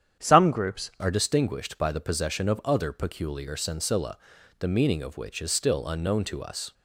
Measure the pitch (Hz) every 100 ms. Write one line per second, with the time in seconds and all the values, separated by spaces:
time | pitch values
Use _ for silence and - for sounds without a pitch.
0 | _ _ - 156 180 113 95 - - _
1 | 92 101 - 147 131 69 - - 78 76
2 | - 80 78 - 95 107 - 139 78 -
3 | 95 - 80 71 69 76 - 80 - 107
4 | 67 - - - - _ 90 98 143 80
5 | 67 - 53 - 82 - 143 76 60 82
6 | 87 107 95 69 - - - _